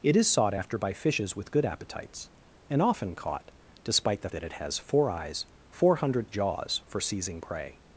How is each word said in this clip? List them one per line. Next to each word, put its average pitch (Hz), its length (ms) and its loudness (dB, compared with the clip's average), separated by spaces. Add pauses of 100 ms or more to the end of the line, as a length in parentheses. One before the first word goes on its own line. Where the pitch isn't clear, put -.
It 147 120 6
is 220 120 6
sought 104 280 4
after 98 260 -4
by 95 140 0
fishes 113 420 -2
with - 160 -8
good 143 140 2
appetites, - 640 -8 (380)
and 147 120 2
often 139 360 0
caught, - 340 -6 (320)
despite 107 400 0
the 92 80 -6
that - 120 -6
it 82 100 -8
has - 260 -6
four 139 320 2
eyes, 80 340 -6 (240)
four 175 280 4
hundred 127 300 0
jaws - 580 -2
for - 140 -6
seizing 87 400 -4
prey. 78 400 -10 (160)